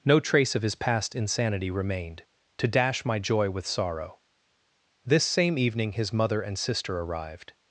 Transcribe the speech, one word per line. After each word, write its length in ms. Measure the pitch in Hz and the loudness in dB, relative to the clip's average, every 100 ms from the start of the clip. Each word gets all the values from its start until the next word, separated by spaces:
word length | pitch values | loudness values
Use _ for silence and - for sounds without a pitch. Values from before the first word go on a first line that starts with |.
No 160 | 135 151 | 6 4
trace 360 | - 151 135 | 6 2 4
of 80 | 110 | 0
his 120 | 107 | -2
past 400 | - - 117 - | -2 0 0 -2
insanity 540 | 127 107 - 117 98 92 | -4 -2 0 0 0 -2
remained, 540 | 92 98 92 82 80 _ _ _ - | -2 -2 -4 -6 -12 _ _ _ -2
to 100 | 120 | 0
dash 380 | 127 127 131 | 2 2 -2
my 140 | 120 110 | -2 -2
joy 300 | 98 110 101 | 0 2 2
with 160 | 95 | -2
sorrow. 540 | - - 92 82 80 - _ _ _ _ _ _ _ _ | -4 -2 -2 -4 -8 -14 _ _ _ _ _ _ _ _
This 180 | 120 156 | 2 2
same 340 | - - 175 156 | 2 2 2 2
evening 360 | 123 110 110 | 2 2 -2
his 180 | 101 107 | -2 -2
mother 300 | 110 110 107 | 0 2 0
and 160 | 101 98 | -2 -4
sister 420 | - 117 - 90 | -4 -4 -4 -4
arrived. 540 | 85 82 80 80 - _ _ | -4 -6 -8 -12 -18 _ _